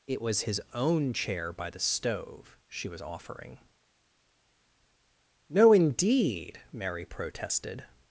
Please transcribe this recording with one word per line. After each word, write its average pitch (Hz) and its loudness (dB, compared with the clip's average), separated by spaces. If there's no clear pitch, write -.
It 131 -4
was 113 -2
his 107 -4
own 139 0
chair 85 -4
by 87 -8
the 90 -14
stove - -4
she - -10
was 85 -10
offering. - -12
"No, 214 8
indeed!" 170 4
Mary 87 -4
protested. - -6